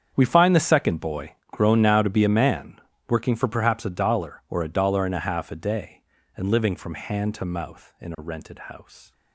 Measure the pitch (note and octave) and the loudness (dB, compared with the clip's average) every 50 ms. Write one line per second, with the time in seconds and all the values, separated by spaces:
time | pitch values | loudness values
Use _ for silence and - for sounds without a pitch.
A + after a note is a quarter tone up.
0 | _ _ _ - C3 - - E3+ F3 F#3 F#3 E3 - - D#3+ C#3+ - A2+ F2 D#2 | _ _ _ 0 0 6 6 6 6 8 6 4 4 4 2 2 2 0 -2 -2
1 | - D#2+ D2+ D2 C#2+ - _ _ _ _ - - G#2+ G#2+ A2+ A2+ A2 G#2+ G#2+ G#2+ | -4 -6 -6 -6 -8 -10 _ _ _ _ -2 2 4 4 6 6 4 4 4 4
2 | G#2 G2+ G2 G#2+ G#2 G#2 G#2 A2 B2+ C#3 G2 D2+ - E2+ - - _ _ _ _ | 2 2 2 2 2 4 4 4 2 2 0 -2 -6 -14 -20 -20 _ _ _ _
3 | _ - A#2+ A2+ - B2 A#2 - - A2 - A#2 A2 A#2 A2 - - G2+ F2+ - | _ -2 -2 0 0 -2 0 0 -2 -2 -2 0 0 0 0 -2 -6 -8 -4 -2
4 | G2 G#2+ A#2 G#2 E2+ D#2 - - _ _ - F2 E2 D#2 E2 G2 F#2+ G2 G2 G2 | 0 0 0 0 -2 -6 -12 -20 _ _ -4 -4 -4 -2 -2 0 0 2 2 0
5 | F#2+ F#2 F#2 E2+ - G2 F2 E2+ D#2+ - E2+ E2 - G#2 A2 G#2+ - - - _ | 0 -2 -2 -4 -4 -4 -4 -4 -6 -8 -12 -8 -4 -4 -4 -4 -6 -10 -20 _
6 | _ _ _ _ _ _ _ - F#2+ G2 G#2+ A#2 A2 G#2 F2+ - - F2 D#2+ - | _ _ _ _ _ _ _ -6 -2 0 0 0 0 0 -2 -4 -8 -12 -12 -10
7 | - - G#2 G#2 G#2 G#2+ G#2 - F#2+ F2+ F2 F2 D#2 - - - - _ _ _ | -8 -6 -4 -2 -2 -4 -4 -4 -6 -6 -6 -6 -8 -10 -14 -20 -20 _ _ _
8 | - - D#2+ D#2 D#2 E2 E2 D#2 - - - - - - - - - _ - - | -12 -12 -10 -10 -10 -10 -10 -10 -12 -14 -16 -16 -16 -16 -16 -18 -20 _ -20 -20
9 | - _ _ _ _ _ | -20 _ _ _ _ _